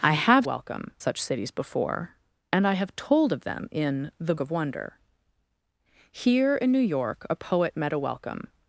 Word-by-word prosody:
I 155 - +7
have 235 - +6
welcome - - -6
such - - -3
cities - - -3
before, - - -4 0.4
and 190 +2 +4
I 195 - +4
have 195 0 -2
told 290 0 +3
of - - -3
them - - -6
in 145 -2 -2
The 170 0 0
Of 140 - -4
Wonder. 160 -5 -4 1.1
Here 265 +3 +3
in 255 -1 +2
New 260 -1 +4
York 135 - -3
a 160 - +1
poet 175 -1 -1
met 150 -1 -2
a 150 - 0
welcome. 140 - -6
175 Hz, 175 wpm, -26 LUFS, 150-250 Hz, 1.1 s, I